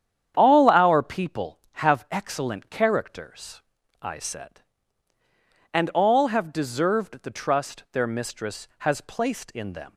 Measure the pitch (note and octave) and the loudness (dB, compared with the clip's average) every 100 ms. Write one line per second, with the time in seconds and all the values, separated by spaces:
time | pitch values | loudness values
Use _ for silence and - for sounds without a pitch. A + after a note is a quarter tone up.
0 | _ _ _ - A#3 D4 C4 E3+ F3+ D#3 | _ _ _ 4 6 8 8 6 6 4
1 | - - F3+ A#2 E2+ _ _ - D#3 C#3+ | 0 -6 -6 -6 -8 _ _ 0 2 2
2 | - - - - B2+ G2 _ - A3+ F3+ | -2 -10 -8 -6 -6 -6 _ 0 0 0
3 | - - D#2 - - - _ _ _ _ | -4 -16 -18 -18 -20 -20 _ _ _ _
4 | F#2+ D2+ - D2+ - _ _ _ _ _ | -12 -10 -12 -12 -16 _ _ _ _ _
5 | _ _ _ _ _ _ _ E3 E3+ E3 | _ _ _ _ _ _ _ -2 0 0
6 | G3+ B3 C#4 A3 E3 D#3 C3+ A#2+ F3 A3 | 2 2 2 -2 -2 -6 -4 -2 0 0
7 | G3 C3+ C3 - - C#3 - - _ C3 | -4 -12 -14 -8 -2 -2 -2 -16 _ -4
8 | A#2+ A#2 A#2 - G#2+ - - _ D3+ C#3+ | -2 -2 -6 -8 -10 -10 -18 _ -2 -2
9 | - - B3 A#3 - A#2 G#2 E2+ C#2+ | -6 -4 -4 -4 -10 -10 -10 -10 -14